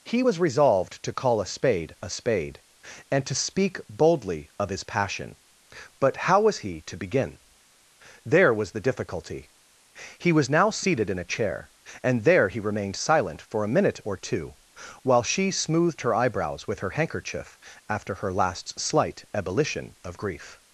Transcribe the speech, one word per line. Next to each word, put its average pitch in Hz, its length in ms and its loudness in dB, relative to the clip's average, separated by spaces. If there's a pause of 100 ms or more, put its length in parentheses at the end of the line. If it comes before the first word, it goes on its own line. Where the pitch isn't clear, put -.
He 247 180 0
was 233 180 2
resolved 127 640 4
to 120 100 -6
call 117 280 2
a 92 60 -2
spade 92 540 -2
a 101 80 -10
spade, 85 540 -2 (480)
and 139 160 0
to 135 80 -6
speak - 540 -2
boldly 107 680 2
of 101 120 -2
his 95 160 -6
passion; 98 500 -4 (640)
but 131 180 2
how 185 240 4
was 214 180 2
he 85 240 -8
to - 140 -14
begin? 92 440 -4 (840)
There 143 300 6
was 107 160 -2
the 107 160 -4
difficulty. 95 640 -4 (680)
He 175 120 2
was 151 180 4
now 175 220 4
seated 113 400 0
in 92 80 -2
a 85 100 -8
chair, 90 440 -4 (280)
and 123 220 2
there 135 260 6
he 104 120 -4
remained 101 340 -4
silent 113 460 0
for 107 240 -4
a 107 100 -2
minute 175 300 2
or 98 140 -4
two, 80 380 -6 (460)
while 123 200 6
she 190 280 0
smoothed 170 520 0
her 120 120 0
eyebrows 101 520 -2
with 107 140 -6
her 95 100 -4
handkerchief - 680 -6 (300)
after 104 280 -4
her 95 180 -4
last 92 440 -2
slight 120 540 0
ebullition 92 720 -2
of 90 140 -10
grief. - 420 -10 (160)